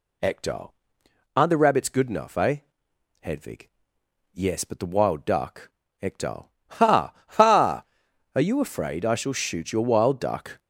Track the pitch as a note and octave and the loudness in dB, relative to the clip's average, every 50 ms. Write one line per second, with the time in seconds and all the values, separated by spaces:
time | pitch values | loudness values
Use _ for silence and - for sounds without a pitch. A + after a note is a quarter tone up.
0 | _ _ _ _ - F#2+ - _ - D#2+ B1 G1+ G1+ - _ _ _ _ _ _ | _ _ _ _ -4 -4 -4 _ -8 -8 -8 -8 -12 -16 _ _ _ _ _ _
1 | _ _ _ _ _ _ _ C3 D3+ E3+ E3+ D3 D3+ C#3+ C3+ C3 - - - B2+ | _ _ _ _ _ _ _ 0 2 2 4 4 4 4 4 2 -2 0 -2 -2
2 | C3 B2+ G#2 D#2 B1 - - F2 F2+ A#2 D3 D3 _ _ _ _ _ _ _ _ | -2 -2 -4 -8 -8 -6 -2 0 0 0 -2 -4 _ _ _ _ _ _ _ _
3 | _ _ _ _ - - D2+ C#2+ - A#1 A#1 - - _ _ _ _ _ _ _ | _ _ _ _ -8 -8 -8 -8 -8 -16 -16 -16 -18 _ _ _ _ _ _ _
4 | _ _ _ _ _ _ _ F2+ F#2+ F#2 E2+ D#2+ - _ - - G2+ F2 F2 G2+ | _ _ _ _ _ _ _ -4 -2 -2 -2 -4 -8 _ -8 -10 -10 -4 0 2
5 | G#2+ G2 E2 D2 - - G2+ D2+ C2 - _ - - _ _ _ _ _ _ _ | 2 2 0 -4 -2 -2 -2 -2 -2 -6 _ -20 -20 _ _ _ _ _ _ _
6 | - F#2+ _ - - C2 A1 - - _ _ _ _ _ - - A3+ A3 F#3+ G#2+ | -8 -8 _ -6 -10 -10 -10 -10 -18 _ _ _ _ _ 0 2 4 4 4 2
7 | C#2 C2 _ _ _ _ - - G#3+ A3+ G#3+ F3+ C3+ F#2+ C#2 A#1+ _ _ _ _ | 2 -2 _ _ _ _ 4 4 6 6 8 6 4 2 0 -4 _ _ _ _
8 | _ _ _ _ _ _ _ - D3+ F#3+ B3 D4 C4+ - - - D#2+ C#2+ C#2+ E2+ | _ _ _ _ _ _ _ -2 0 0 0 -2 -4 -4 -4 -6 -6 -4 -4 -4
9 | F#2+ A2 A#2 A2+ - C3+ C3 - - - - E2+ D#2+ - - A2 A#2 B2 A#2 G#2+ | -2 -2 -2 -2 -4 -6 -6 -6 -6 -6 -6 -8 -8 -4 -2 -2 0 2 2 4
10 | A2 C3 C#3 B2+ - B1 A#1 C2 _ - - _ _ | 4 2 0 -2 -4 -6 -6 -8 _ -16 -20 _ _